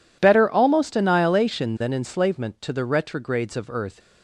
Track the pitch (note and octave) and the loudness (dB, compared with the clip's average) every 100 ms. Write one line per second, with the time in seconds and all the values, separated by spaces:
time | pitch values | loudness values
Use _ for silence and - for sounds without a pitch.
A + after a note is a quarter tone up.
0 | _ _ G3 G#3+ A3 F#3+ C4 D#4 C#4+ A3+ | _ _ 6 6 4 2 2 2 0 0
1 | G3 F3 E3+ F#3+ A#3 - B2 A2 A#2+ C3 | 2 2 4 2 0 -2 -4 -2 -2 -4
2 | A#2+ - F#3 F3+ A2 - - C3 B2 D3 | -6 -2 -2 -2 -8 -8 -8 -6 -2 -4
3 | D#3+ D#3 A#2+ B2 A#2 B2+ G#2+ B2 G2+ - | -4 -10 -4 -4 -4 -8 -8 -8 -8 -12
4 | _ _ | _ _